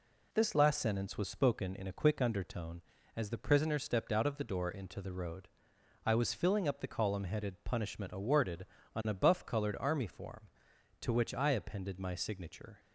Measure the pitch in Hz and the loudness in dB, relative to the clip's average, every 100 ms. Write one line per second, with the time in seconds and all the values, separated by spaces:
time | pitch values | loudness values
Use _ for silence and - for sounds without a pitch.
0 | _ _ _ - 220 147 151 - 117 98 | _ _ _ 0 2 6 4 4 0 0
1 | 98 - 101 - 131 - 92 95 95 - | -2 -2 -4 2 2 4 -4 -2 -6 2
2 | 151 - 120 104 92 92 82 85 - _ | 2 4 0 0 -4 -6 -6 -8 -14 _
3 | _ - 104 110 - 143 156 151 - 120 | _ -6 -4 -4 2 2 4 -2 0 -2
4 | - 107 135 139 120 92 90 90 95 - | 0 0 0 -2 -2 0 -2 -4 -8 -6
5 | 92 92 87 87 - _ _ _ _ _ | -6 -4 -4 -6 -12 _ _ _ _ _
6 | - 113 117 - 175 208 165 - - - | 2 2 2 0 2 2 0 -2 -6 0
7 | 107 101 95 107 101 92 - 117 107 - | 0 0 -2 -2 -4 -4 -2 0 -2 -4
8 | 95 95 104 147 107 85 92 - - 117 | -6 -4 2 2 2 -4 -8 -16 -8 -4
9 | 110 98 151 180 - 113 104 - 135 156 | -2 4 4 4 0 0 0 -2 -2 -2
10 | 104 - 95 - - _ _ _ _ _ | -4 -6 -12 -12 -18 _ _ _ _ _
11 | - 117 117 107 147 117 - 101 95 92 | 0 2 0 0 2 2 0 -4 -4 -4
12 | 92 90 - 98 87 - - 104 _ | -4 -2 -4 -6 -8 -10 -16 -18 _